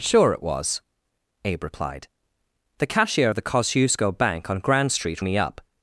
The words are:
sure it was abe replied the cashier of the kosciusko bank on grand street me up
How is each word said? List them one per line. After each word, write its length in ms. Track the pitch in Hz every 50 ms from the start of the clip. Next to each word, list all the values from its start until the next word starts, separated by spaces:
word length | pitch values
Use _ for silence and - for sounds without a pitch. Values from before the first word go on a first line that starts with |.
sure 320 | - - - 226 185 117 82
it 80 | -
was 400 | - 82 71 67 80 - - - _ _ _ _ _ _ _ _ _ _ _ _ -
abe 180 | 101 87 78 -
replied 440 | - - - 82 69 69 67 - _ _ _ _ _ _ _ _ _ _ _ _ _ _ _
the 80 | 156
cashier 420 | - - 220 220 214 - - 131
of 80 | 113 107
the 60 | 110
kosciusko 760 | - - - 123 113 - - 131 131 123 - - 110 101 90
bank 320 | - 123 110 87 82 - -
on 100 | 98 95
grand 340 | - - 135 135 139 135 -
street 320 | - - 85 82 - 95
me 120 | 95 95
up 260 | 104 92 65 - - - _ _ _